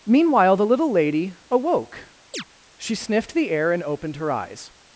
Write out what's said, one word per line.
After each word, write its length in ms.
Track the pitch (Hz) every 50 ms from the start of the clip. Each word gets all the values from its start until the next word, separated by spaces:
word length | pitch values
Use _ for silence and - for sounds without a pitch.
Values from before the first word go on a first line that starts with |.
| _
Meanwhile, 520 | 208 233 285 339 330 285 226 185 190 196
the 100 | 185 208
little 240 | 214 247 254 330 302
lady 460 | 220 175 151 147 151 156 175 196 180 - _ _
awoke. 480 | 247 254 247 339 330 135 113 - - - - - _ _ _ _ - 277 - _ _ _ _ _ _
She 180 | _ - - 220
sniffed 400 | - - - 208 220 214 - -
the 160 | 330 302 196
air 220 | 160 151 156 170
and 100 | 170 175
opened 340 | 160 147 147 143 - 156 143
her 140 | 143 156 151
eyes. 420 | 135 110 92 - 104 - - - _ _ _ _ _